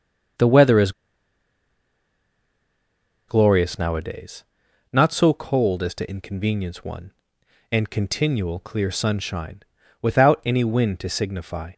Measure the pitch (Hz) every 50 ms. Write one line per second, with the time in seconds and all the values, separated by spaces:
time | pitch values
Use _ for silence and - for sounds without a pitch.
0 | _ _ _ _ _ _ _ - 120 117 123 143 143 127 117 107 101 92 - _
1 | _ _ _ _ _ _ _ _ _ _ _ _ _ _ _ _ _ _ _ _
2 | _ _ _ _ _ _ _ _ _ _ _ _ _ _ _ _ _ _ _ _
3 | _ _ _ _ _ _ - 110 107 104 98 92 87 - - - 85 85 82 80
4 | - 87 - - 85 - - - _ _ _ _ _ _ _ _ _ _ - 131
5 | 151 160 - - 175 165 147 _ - - - 131 120 101 92 87 87 87 - -
6 | - - 98 98 - - 101 95 98 107 107 104 95 87 87 - - 87 82 82
7 | 87 95 _ _ _ _ _ _ _ _ _ _ _ _ - 113 110 - - 110
8 | 101 95 - - 151 156 143 110 92 85 85 90 _ - - 110 101 92 - -
9 | - 107 107 101 - - 101 87 80 - - - _ _ _ _ _ _ _ _
10 | - 117 - 135 131 143 156 - _ 120 120 127 123 110 110 123 120 107 95 -
11 | - 95 - - 110 95 98 90 80 - - 85 - - 90